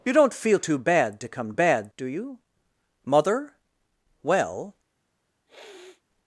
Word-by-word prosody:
You 255 - 0
don't 290 -5 +6
feel 215 -3 +2
too 155 -5 -2
bad 120 -8 +2
to 120 - -10
come 120 -3 -9
bad, 105 -6 +2
do 130 - -9
you?" 240 - -9 0.7
"Mother?" 205 - +2 0.7
"Well?" - - -1
170 Hz, 115 wpm, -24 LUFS, -, 0.7 s, don't